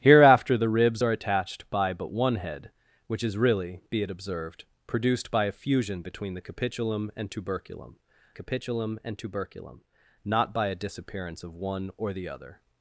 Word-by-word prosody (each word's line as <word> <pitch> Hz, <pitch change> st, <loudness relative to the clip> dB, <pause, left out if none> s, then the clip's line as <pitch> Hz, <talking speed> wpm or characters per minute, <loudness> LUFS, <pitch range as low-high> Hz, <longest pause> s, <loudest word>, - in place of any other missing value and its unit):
Hereafter 135 Hz, -3 st, +11 dB
the 115 Hz, 0 st, +2 dB
ribs 115 Hz, +1 st, +4 dB
are 120 Hz, -2 st, +4 dB
attached 100 Hz, -4 st, -2 dB
by 95 Hz, -2 st, +1 dB
but 90 Hz, -, -7 dB
one 120 Hz, +3 st, +1 dB
head, 90 Hz, -, -9 dB, 0.4 s
which 110 Hz, -, -4 dB
is 110 Hz, -4 st, -2 dB
really, 95 Hz, -7 st, +2 dB
be 110 Hz, -2 st, -1 dB
it 105 Hz, -, -3 dB
observed, 90 Hz, -4 st, -8 dB, 0.2 s
produced 125 Hz, +1 st, 0 dB
by -, -, +3 dB
a 100 Hz, -, 0 dB
fusion 110 Hz, -5 st, -1 dB
between 95 Hz, +2 st, -8 dB
the 90 Hz, -, -9 dB
capitulum 110 Hz, -3 st, -4 dB
and 110 Hz, -3 st, -6 dB
tuberculum 95 Hz, -3 st, -8 dB, 0.4 s
capitulum 115 Hz, -4 st, -5 dB
and 110 Hz, -3 st, -7 dB
tuberculum, 100 Hz, -3 st, -9 dB, 0.4 s
not 110 Hz, +3 st, +1 dB
by 110 Hz, -3 st, +1 dB
a 95 Hz, -, -3 dB
disappearance 90 Hz, -2 st, -9 dB
of 85 Hz, -2 st, -12 dB
one 95 Hz, +1 st, -5 dB
or 105 Hz, -2 st, -3 dB
the 95 Hz, -2 st, -7 dB
other. -, -, -13 dB
105 Hz, 170 wpm, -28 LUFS, 95-115 Hz, 0.4 s, Hereafter